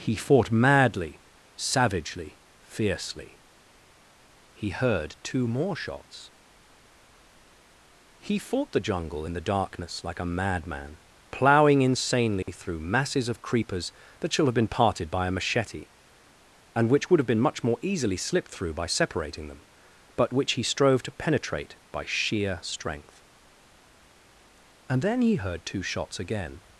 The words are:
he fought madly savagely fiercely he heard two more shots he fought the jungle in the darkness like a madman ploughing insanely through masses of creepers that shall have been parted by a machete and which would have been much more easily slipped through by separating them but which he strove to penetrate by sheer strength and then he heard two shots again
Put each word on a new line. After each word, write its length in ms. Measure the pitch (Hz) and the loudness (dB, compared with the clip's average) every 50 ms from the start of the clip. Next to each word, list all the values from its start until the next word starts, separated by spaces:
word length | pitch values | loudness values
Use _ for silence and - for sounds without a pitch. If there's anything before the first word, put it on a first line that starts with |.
| - | 0
he 100 | - 110 | -2 -2
fought 340 | - - - 147 127 107 - | -2 4 6 6 6 6 4
madly 720 | 113 113 120 135 143 139 135 117 92 104 85 78 - - - - - - - - _ | 4 4 6 6 8 8 6 4 2 -2 -6 -6 -10 -16 -20 -20 -20 -20 -20 -20 _
savagely 840 | - - - - 131 123 113 98 87 78 - - 90 80 76 - - - _ _ - - | -8 -6 0 2 2 2 4 2 -2 -4 -6 -10 -10 -12 -12 -16 -20 -20 _ _ -20 -20
fiercely 760 | - - - 113 101 85 - - - - 78 71 - - - - _ - - _ - - - - - - _ - - _ - - - - - - - | -12 -4 -2 0 0 0 -2 -6 -10 -10 -12 -14 -16 -20 -20 -20 _ -20 -20 _ -20 -20 -20 -20 -20 -20 _ -20 -20 _ -20 -20 -20 -20 -20 -20 -20
he 180 | - - 110 101 | -12 -8 -6 -6
heard 460 | 85 - 127 127 107 85 76 76 - - | -2 0 0 0 0 0 -2 -6 -12 -14
two 260 | - - - 131 123 | -12 -6 -2 -2 -2
more 280 | 113 117 127 160 202 175 | 0 -2 -2 -2 -4 -4
shots 560 | - - 78 73 - - - - - - - _ _ _ _ - - - _ - - _ - _ - - _ - - - - _ - - - - - _ _ - _ _ _ _ - _ - _ | -6 -8 -10 -10 -12 -14 -18 -20 -20 -20 -20 _ _ _ _ -20 -20 -20 _ -20 -20 _ -20 _ -20 -20 _ -20 -20 -20 -20 _ -20 -20 -20 -20 -20 _ _ -20 _ _ _ _ -20 _ -20 _
he 220 | - - - 202 202 | -18 -4 -4 -4 -4
fought 320 | - - - 262 294 - | -2 -2 -2 -2 -2 0
the 80 | - 123 | -2 -2
jungle 480 | 95 107 98 87 82 76 78 76 78 | -2 0 -2 -2 -4 -6 -6 -6 -6
in 80 | 85 | -6
the 80 | 85 87 | -6 -4
darkness 640 | 78 110 98 98 92 - - - 87 - - - - | -2 0 0 0 0 -2 -6 -12 -10 -10 -10 -10 -8
like 160 | 85 82 - | -8 -6 -6
a 120 | 90 87 | -6 -4
madman 680 | 87 90 95 98 92 90 80 82 73 71 71 73 80 - - - - - - - | -2 -2 -2 -2 -2 -4 -4 -6 -10 -10 -10 -14 -16 -20 -20 -20 -20 -20 -20 -16
ploughing 480 | - - 127 135 143 151 151 147 143 139 | -4 2 4 6 8 8 8 8 6 6
insanely 720 | 131 131 131 - - - - 123 117 110 101 95 92 - | 6 4 2 0 0 0 2 2 2 2 0 -2 -4 -6
through 260 | 87 - - 98 85 80 | -8 -10 -8 -6 -6 -4
masses 500 | 78 85 104 127 143 139 - 143 117 117 | -2 0 0 0 0 0 -2 -2 -2 -2
of 140 | 117 - | -6 -6
creepers 480 | - - - 117 107 - 101 90 85 - - - - - - - | -4 0 0 0 0 0 -4 -6 -6 -8 -12 -16 -20 -20 -10 -8
that 120 | - 175 | -4 -2
shall 120 | - - 160 | 0 2 2
have 100 | 131 113 | 2 4
been 140 | 120 113 107 | 2 0 2
parted 420 | - - 117 107 98 - 90 78 | 4 4 4 4 4 0 -6 -4
by 160 | - 92 92 | -2 -2 0
a 60 | 90 | 0
machete 560 | 95 92 - - - 120 107 - - 78 - _ - _ _ _ - - - - _ _ - - - - - - _ | -2 -2 -2 -2 -2 -2 -2 -2 -8 -14 -14 _ -20 _ _ _ -20 -20 -20 -20 _ _ -20 -20 -20 -20 -20 -6 _
and 120 | 120 117 113 | 2 4 4
which 220 | 135 143 - - | 4 2 4 4
would 80 | 180 156 | 4 4
have 140 | 127 117 | 4 2
been 80 | 120 110 | 2 2
much 240 | 123 151 - - - | 2 2 0 0 0
more 140 | 120 120 - | 0 0 0
easily 340 | - 185 202 175 123 104 92 | -2 -4 -2 -2 -2 -2 -2
slipped 360 | 90 - - 170 185 - - | -2 -4 -2 -2 -2 -2 -4
through 220 | - - 95 82 76 | -10 -6 -6 -6 -4
by 120 | 85 82 | -4 -4
separating 640 | - - - 170 - - 90 78 73 - - 78 73 | -4 0 0 0 0 0 -6 -6 -6 -8 -12 -12 -12
them 160 | 71 71 - _ - - - - - - - - - | -14 -18 -20 _ -20 -20 -20 -20 -20 -20 -20 -12 0
but 180 | - 123 - | 0 0 2
which 200 | 123 131 131 - | 2 0 0 0
he 100 | - 127 | -2 -2
strove 400 | 113 - - - 143 135 131 123 | -2 -4 0 4 4 4 4 4
to 160 | - - - - | 0 -6 -12 -6
penetrate 560 | - - - 123 - - - 73 71 - - - - - | -2 0 0 0 0 -2 -6 -6 -8 -10 -16 -20 -20 -10
by 140 | - 73 73 | -8 -8 -6
sheer 540 | - - - - - 117 107 101 98 92 87 | -4 -4 -4 -2 -2 -2 -2 -2 -2 -4 -6
strength 580 | - - - - - - 76 73 - - - - - - - - - - - - - - - - _ - - - - - - - - - - - - - _ - - - - _ - - | -6 -10 -10 -8 -8 -8 -8 -8 -12 -20 -20 -20 -20 -20 -20 -20 -20 -20 -20 -20 -20 -20 -20 -20 _ -20 -20 -20 -20 -20 -20 -20 -20 -20 -20 -20 -20 -20 _ -20 -20 -20 -20 _ -6 -2
and 120 | 131 131 | 0 0
then 200 | 151 202 233 254 | 2 2 2 4
he 140 | 240 226 214 | 4 4 2
heard 280 | 151 92 92 85 82 - | 2 0 -4 -4 -4 -8
two 180 | - - 101 | -6 -6 -6
shots 380 | 87 - - 95 80 - - - | -4 -4 -4 -4 -6 -6 -6 -10
again 460 | 95 - 113 104 90 71 69 - - - - | -6 -4 -4 -4 -4 -8 -10 -14 -20 -20 -20